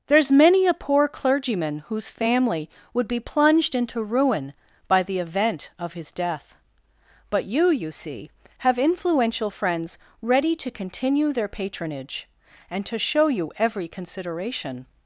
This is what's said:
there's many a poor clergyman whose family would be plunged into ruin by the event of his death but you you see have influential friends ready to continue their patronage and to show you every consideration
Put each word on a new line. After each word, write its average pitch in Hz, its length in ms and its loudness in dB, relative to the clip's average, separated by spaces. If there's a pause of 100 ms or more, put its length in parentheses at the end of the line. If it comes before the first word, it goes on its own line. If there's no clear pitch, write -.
there's 285 240 4
many 349 340 8
a 359 80 4
poor 285 340 2
clergyman 202 800 -2
whose 214 220 -6
family 226 640 -2 (200)
would 240 160 -2
be 233 120 -4
plunged 302 560 2
into 240 280 -2
ruin 208 520 0 (320)
by 190 160 4
the 185 160 -4
event 175 580 -2
of 175 160 -8
his 165 180 -12
death 175 440 -6 (760)
but - 160 0
you 277 240 2
you 202 220 -2
see 135 400 -12 (280)
have 254 200 2
influential 262 720 0
friends 170 480 -4 (200)
ready 269 360 0
to 269 160 -8
continue 277 600 -2
their 233 180 -2
patronage 165 760 -8 (400)
and 196 200 -6
to 233 100 -6
show 302 300 2
you 202 320 -2
every 214 280 -2
consideration 175 1000 -8 (180)